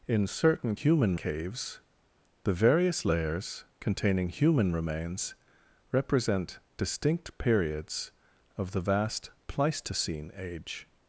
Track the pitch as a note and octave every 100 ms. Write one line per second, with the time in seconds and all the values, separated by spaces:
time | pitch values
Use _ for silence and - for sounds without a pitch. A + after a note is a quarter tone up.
0 | - A2+ G2 - - F2+ A#2+ G#2 C#3+ E3
1 | G#2+ F2 - D2+ E2+ B2 - - _ _
2 | _ _ _ _ - F2 A2+ D#3 F3+ E3+
3 | F#2 E2 D#2 E2 - - - _ - G2
4 | G#2 F#2+ F2+ - D3+ D3+ F#2+ E2 E2 D#2
5 | E2+ F2+ - - _ _ _ _ _ B2+
6 | - C3+ A#2 G2 E2+ - _ - F#2+ -
7 | C#3+ E3+ - _ B2 A2 D#2+ D2+ - -
8 | - _ _ _ _ - F#2 F#2+ F2+ G2
9 | G#2+ - - _ - - D3 - - -
10 | - D#2 D#2+ G2 F#2+ E2+ - - - _